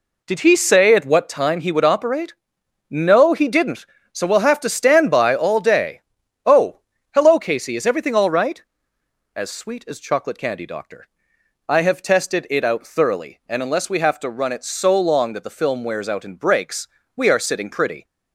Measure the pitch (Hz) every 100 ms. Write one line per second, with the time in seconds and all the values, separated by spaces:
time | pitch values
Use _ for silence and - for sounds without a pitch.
0 | _ _ - 185 330 349 - 190 202 220
1 | 135 160 - - 143 170 170 156 151 202
2 | 240 277 330 _ _ _ _ _ _ 147
3 | 170 214 320 320 285 294 262 123 - _
4 | _ - 175 208 247 294 233 - 254 311
5 | 285 139 117 127 165 220 208 185 85 -
6 | _ _ _ _ - 226 107 _ _ _
7 | _ 285 302 330 - 135 - 117 226 277
8 | 285 220 196 160 240 - _ _ _ _
9 | _ _ _ - 101 - - 240 - 147
10 | - 143 - - 123 92 82 80 - -
11 | _ _ _ _ _ _ - 156 175 180
12 | - 185 - 180 - 139 123 117 - -
13 | 139 92 76 - _ 120 127 160 - 185
14 | 160 - 131 117 131 123 - - 185 190
15 | 175 147 117 107 104 - 151 127 117 107
16 | 101 101 101 90 160 143 90 - - _
17 | _ - 240 127 - 113 101 - 143 76
18 | _ _ _